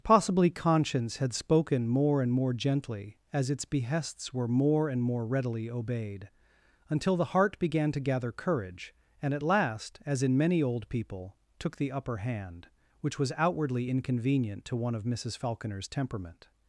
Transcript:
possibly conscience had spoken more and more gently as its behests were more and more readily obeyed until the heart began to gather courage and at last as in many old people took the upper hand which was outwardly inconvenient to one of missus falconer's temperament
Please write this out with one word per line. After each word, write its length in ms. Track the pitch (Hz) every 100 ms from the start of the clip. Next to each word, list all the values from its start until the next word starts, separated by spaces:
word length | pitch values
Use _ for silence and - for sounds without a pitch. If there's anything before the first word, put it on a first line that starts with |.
possibly 460 | - 220 - 185 175
conscience 680 | - 170 160 143 131 117 -
had 140 | 131
spoken 560 | - - 160 - 135 117
more 360 | 127 147 143
and 80 | 123
more 220 | 127 131
gently 640 | 120 139 139 135 107 101 - _
as 200 | 147 131
its 140 | 139
behests 680 | - 147 120 160 143 - -
were 140 | 127 120
more 420 | 123 143 151 156
and 140 | 123
more 240 | 120 120 113
readily 420 | 135 123 113 113
obeyed 600 | 120 113 117 107 101 101 _ _ _ _ _ _
until 260 | 151 190
the 160 | 180 156
heart 280 | 185 202 -
began 320 | 175 156 151
to 80 | 143
gather 320 | 135 127 120
courage 640 | - - 147 92 90 - _ _ _
and 100 | 143
at 120 | 143
last 560 | 151 202 147 107 - -
as 200 | - 139
in 140 | 135 131
many 260 | 160 175
old 260 | 135 120 -
people 480 | 120 107 95 92 _ _ _
took 180 | 170 -
the 140 | 139
upper 260 | 135 131 113
hand 500 | 117 113 95 85 - _ _ _
which 180 | 147 -
was 120 | 135 156
outwardly 540 | 165 170 147 123 123
inconvenient 760 | 131 127 123 120 139 113 101
to 120 | - 120
one 180 | 120
of 100 | 113
missus 320 | 110 117 120 -
falconer's 520 | 123 113 113 98 -
temperament 600 | - 131 110 85 - - _